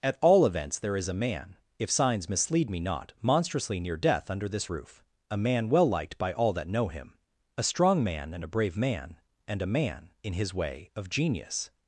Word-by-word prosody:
At 135 0 0
all 175 +2 +9
events 85 -8 -3
there 100 -2 -2
is 95 -2 -2
a 95 - -3
man, 95 -3 -4 0.2
if - - -3
signs 115 -10 +3
mislead 140 - +2
me 90 - -4
not, 95 +3 -5
monstrously 145 - +1
near 85 -2 -5
death 80 - +1
under 100 +2 -4
this 105 0 -4
roof, - - -9 0.3
a 105 - -4
man 115 +1 +1
well 170 +2 +6
liked - - -3
by 90 0 -2
all 115 0 +2
that 90 -2 -6
know 115 +3 0
him, 80 -3 -13 0.4
a - - -1
strong 180 -2 +5
man 80 - -3
and 85 -2 -8
a 80 - -13
brave 105 -4 0
man, 115 -9 -2 0.3
and 105 -2 -4
a 95 - -2
man, 95 - -2
in 100 -5 -6
his 95 -1 -3
way, 90 - -5
of 100 -3 -8
genius. 140 - -1
105 Hz, 210 wpm, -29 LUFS, 90-125 Hz, 0.4 s, all